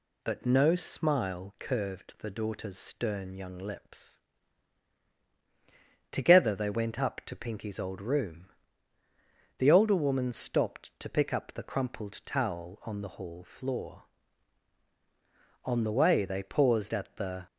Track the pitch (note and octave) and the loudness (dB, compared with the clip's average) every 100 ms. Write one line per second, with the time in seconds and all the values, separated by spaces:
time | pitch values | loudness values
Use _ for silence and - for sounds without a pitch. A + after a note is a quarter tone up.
0 | _ _ - G#2+ B2 C3 D3 F3+ - - | _ _ -6 -2 2 4 4 2 -2 -2
1 | D#3 C#3+ F#2+ F2+ G2 _ - B2 G2 F#2+ | 0 2 0 -4 -10 _ -4 -2 -2 -6
2 | - - G#2+ G#2+ A2 A2 G#2 F#2 - - | -14 -10 -8 -4 -4 -4 -8 -8 -10 -4
3 | A2+ G2+ F#2+ F#2+ F#2 F2+ G2 G2 _ - | -2 -2 -6 -8 -8 -6 -8 -8 _ -20
4 | - - _ _ _ _ _ _ _ _ | -20 -20 _ _ _ _ _ _ _ _
5 | _ _ _ _ _ _ _ _ _ _ | _ _ _ _ _ _ _ _ _ _
6 | _ - B2+ F3+ B2 G2 G#2 A2+ A#2 B2 | _ 0 8 8 8 0 0 0 -2 -2
7 | C#3 - - - A#2+ G#2+ G#2 G2 F#2+ F#2+ | -4 -4 -12 -8 -6 -6 -6 -4 -6 -6
8 | G#2 C#3+ G2 D#2+ F#2 _ _ _ _ _ | -2 0 -2 -8 -20 _ _ _ _ _
9 | _ _ _ _ _ _ C3 F3 G#3+ F#3+ | _ _ _ _ _ _ 6 8 6 2
10 | C#3+ C3+ B2+ - - D#3 A2+ - - _ | 2 0 -2 -4 -2 0 0 -4 -20 _
11 | - - C#3+ A#2+ - - - - B2+ - | -2 0 0 -2 -4 -12 -6 -4 -4 -4
12 | G#2 - - C#3 A2+ F2 F2 G2+ - G#2 | -8 -8 -6 -2 -2 -2 -8 -10 -8 -6
13 | G2+ - F2+ E2+ F#2 - C3 B2 E2 E2+ | -6 -8 -10 -10 -14 -8 -4 -4 -6 -12
14 | _ _ _ _ _ _ _ _ _ _ | _ _ _ _ _ _ _ _ _ _
15 | _ _ _ _ _ _ - A#2+ G#2+ A2 | _ _ _ _ _ _ -2 0 0 2
16 | E3+ C#3+ F#2 F#2+ - - C3+ A2+ G2+ G#2+ | 4 4 2 -4 -2 4 4 4 2 -4
17 | - - G2 F#2 F2+ | -4 -6 -4 -4 -10